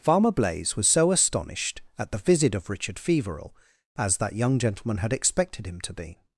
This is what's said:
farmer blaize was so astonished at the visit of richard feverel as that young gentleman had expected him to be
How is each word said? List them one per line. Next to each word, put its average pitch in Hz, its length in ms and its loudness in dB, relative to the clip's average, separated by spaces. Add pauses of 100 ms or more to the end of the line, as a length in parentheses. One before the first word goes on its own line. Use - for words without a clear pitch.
farmer 202 300 4
blaize 87 440 -2
was 104 120 0
so 165 260 4
astonished - 680 -2 (180)
at 110 140 -6
the 107 60 -4
visit 147 360 4
of 95 140 -6
richard 98 280 -6
feverel 110 560 -2 (440)
as 101 220 0
that 101 140 -2
young 120 240 2
gentleman 113 420 -2
had 110 140 0
expected - 540 -2
him 90 140 -10
to - 120 -10
be 82 260 -12 (180)